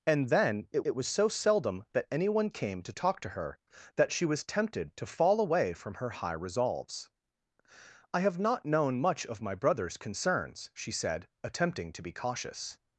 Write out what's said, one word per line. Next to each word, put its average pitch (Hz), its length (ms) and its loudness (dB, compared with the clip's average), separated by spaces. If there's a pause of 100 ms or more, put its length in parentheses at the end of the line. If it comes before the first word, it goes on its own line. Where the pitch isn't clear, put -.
And 143 220 4
then 123 420 4
it 139 120 0
it 127 120 0
was 127 140 -2
so 214 220 4
seldom 117 640 2
that 123 180 2
anyone 208 380 2
came 95 340 -4
to - 80 -8
talk 185 300 0
to 104 80 -8
her, 92 280 -6 (380)
that - 160 4
she - 140 0
was 151 180 0
tempted 202 540 -4
to - 80 -6
fall 190 340 2
away 160 340 2
from - 220 -8
her 123 140 -4
high 90 240 -4
resolves. 90 760 -4 (1040)
"I 180 60 2
have 185 180 4
not 214 300 0
known 147 340 4
much 170 280 2
of 107 120 -8
my 101 140 -4
brother's 101 440 2
concerns," 107 760 -4
she - 160 -10
said, 87 380 -4 (160)
attempting 170 480 -2
to - 100 -14
be 82 100 -10
cautious. - 680 -8 (180)